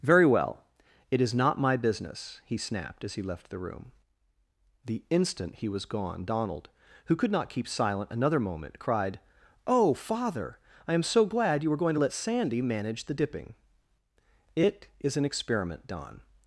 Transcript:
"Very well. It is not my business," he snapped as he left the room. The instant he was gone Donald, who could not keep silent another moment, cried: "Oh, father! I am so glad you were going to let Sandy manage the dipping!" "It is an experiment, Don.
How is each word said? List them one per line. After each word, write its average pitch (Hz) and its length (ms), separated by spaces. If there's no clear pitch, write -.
"Very 175 240
well. 104 380
It 127 100
is 117 120
not 127 260
my 131 180
business," - 680
he 117 120
snapped - 460
as 104 100
he 110 80
left 92 280
the 95 100
room. 90 320
The 110 260
instant 175 460
he 110 140
was 98 160
gone 92 400
Donald, 107 440
who 165 100
could 202 160
not 180 180
keep - 180
silent 104 440
another 139 280
moment, 85 400
cried: 101 400
"Oh, 233 260
father! 196 640
I 160 60
am 170 100
so 226 220
glad 190 360
you 156 80
were 151 80
going 165 160
to 151 60
let - 160
Sandy 160 480
manage 113 440
the 147 80
dipping!" 139 420
"It 196 320
is 143 180
an 143 80
experiment, 104 640
Don. 76 340